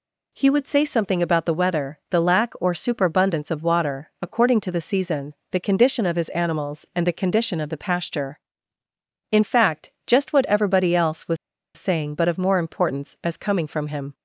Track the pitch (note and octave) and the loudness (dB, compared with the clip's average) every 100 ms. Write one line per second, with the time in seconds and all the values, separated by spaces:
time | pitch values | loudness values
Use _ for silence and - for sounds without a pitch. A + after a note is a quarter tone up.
0 | _ _ _ - C4+ C#4+ - C#4+ D4 A#3+ | _ _ _ 0 2 2 2 0 2 0
1 | G3+ F3+ E3+ E3+ F3 D#3+ F3+ E3+ C#3 D3 | 0 0 2 2 0 0 0 0 -6 -10
2 | _ F3 E3+ F#3 A3+ - F#3 F3 - A#3 | _ 0 2 2 0 -2 -2 -2 -4 0
3 | F3+ F3 F#3+ E3 D3+ D3+ E3 E3+ D#3 C3+ | 0 2 2 0 -4 -2 0 0 0 -4
4 | - _ - - A#3+ A#3 F#3+ E3+ - F#3+ | -12 _ -8 0 2 2 0 -4 -2 -2
5 | F3+ D3 C#3 - _ F#3 - F#3+ B3+ - | 0 -4 -4 -14 _ -4 0 4 4 4
6 | F#3+ E3+ E3 - E3+ D#3 D3 D3 - - | 0 0 -2 -2 -2 -2 -4 -8 -6 -2
7 | E3+ - F#3 G3+ A#3 D#3+ D3+ D3+ - F3+ | -2 0 0 2 0 -2 -4 -6 -4 -4
8 | - D3+ C3+ D3+ _ _ _ _ _ _ | -2 -4 -6 -8 _ _ _ _ _ _
9 | _ _ _ G#3+ G#3+ B3 F#3+ D#3 - _ | _ _ _ 2 2 2 2 -2 -14 _
10 | - C4 C#4 D4 A#3+ G#3 G#3 F#3+ F3+ F3 | 2 2 4 0 2 0 2 2 2 2
11 | D#3+ D#3 - E3 _ _ _ - - E3 | 0 -2 -4 -4 _ _ _ -6 -2 -2
12 | D3 D3 E3+ E3+ F#3 F#3+ E3 - E3+ C#3 | -2 -2 -2 0 0 0 -2 -2 -2 0
13 | C#3+ - F3 - - G3+ D#3 D#3 D3 D3+ | -8 -6 -6 -4 -2 -2 -2 -4 -4 -6
14 | C#3 - | -8 -12